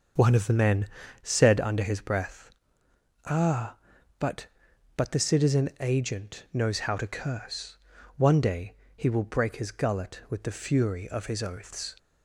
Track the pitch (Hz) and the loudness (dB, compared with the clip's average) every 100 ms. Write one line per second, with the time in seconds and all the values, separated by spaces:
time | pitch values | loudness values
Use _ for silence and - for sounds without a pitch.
0 | _ - 120 120 104 113 107 98 101 - | _ 4 6 6 4 2 4 2 -2 -8
1 | - - - - 123 101 107 107 101 98 | -20 -18 -6 6 6 6 2 -2 -2 -4
2 | - 101 90 - - _ _ _ _ _ | -2 -4 -4 -14 -20 _ _ _ _ _
3 | _ _ - 151 170 135 110 - _ _ | _ _ -4 0 2 0 -6 -14 _ _
4 | _ _ 139 - - _ _ _ _ - | _ _ -6 -6 -18 _ _ _ _ -4
5 | 127 139 - 156 147 139 135 - 127 131 | -2 -2 2 4 4 2 0 -4 0 0
6 | 123 104 104 - - 123 113 104 - 101 | 0 -6 -10 -18 -8 -2 0 0 -4 -4
7 | 110 - 143 120 - - - - _ - | -6 -6 -6 -8 -8 -12 -14 -20 _ -20
8 | - - 135 156 120 85 98 _ _ - | -20 2 4 6 2 -2 -10 _ _ -4
9 | 135 113 107 131 113 - 107 - 120 98 | 0 0 -2 -2 -2 -4 -10 -4 -2 -2
10 | 98 - - 107 - - - 139 113 90 | -6 -14 -10 -8 -8 -10 0 2 2 -2
11 | 101 113 - 110 107 92 - - - - | -6 -8 -6 -6 -6 -10 -14 -12 -12 -14
12 | _ _ | _ _